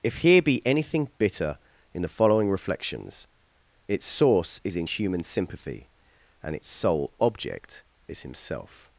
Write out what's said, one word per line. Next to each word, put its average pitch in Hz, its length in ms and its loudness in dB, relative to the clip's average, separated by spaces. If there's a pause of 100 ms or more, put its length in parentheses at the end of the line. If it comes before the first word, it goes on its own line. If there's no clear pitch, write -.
If - 160 -2
here 175 220 8
be 139 240 0
anything 147 440 0 (100)
bitter 80 400 0 (340)
in 90 80 -6
the 87 60 -2
following 107 420 4
reflections, 69 760 -6 (600)
its 101 180 -2
source 110 580 2
is 92 120 -4
in 85 120 -2
human 92 380 -4
sympathy, - 680 -6 (520)
and 78 140 -8
its - 140 -8
sole 78 500 0
object - 640 -4 (240)
is - 140 -10
himself. - 680 -12 (120)